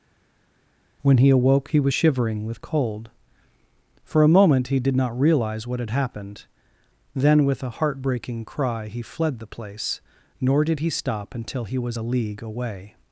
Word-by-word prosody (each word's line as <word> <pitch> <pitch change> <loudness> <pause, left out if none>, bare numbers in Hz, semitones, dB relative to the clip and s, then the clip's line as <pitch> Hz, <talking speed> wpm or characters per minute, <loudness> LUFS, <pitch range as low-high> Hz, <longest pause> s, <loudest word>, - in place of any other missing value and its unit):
When 140 -2 +6
he 135 +3 +6
awoke 135 +2 +4
he 150 - +4
was 140 -2 +2
shivering 120 -9 +1
with 115 0 -8
cold. 115 -7 -3 0.9
For 155 - +2
a 155 +2 +6
moment 150 -10 +6
he 135 0 +1
did 135 +1 0
not 125 -2 -1
realize 120 -7 +1
what 125 0 -4
had 115 -3 -5
happened, 105 - -5 0.7
then 145 +2 +5
with 140 -1 -1
a 130 - -4
heartbreaking 125 -4 -3
cry 115 -6 -4
he 120 +3 -7
fled 155 0 -3
the 115 - -11
place, 105 -1 -6 0.4
nor 135 +4 +3
did 160 -2 -1
he 165 +2 -1
stop 105 -9 -4
until 120 +1 -6
he 130 +5 -4
was 120 -1 -4
a 115 - -5
league 115 -3 -3
away. 110 -2 -8
125 Hz, 170 wpm, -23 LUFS, 115-140 Hz, 0.9 s, When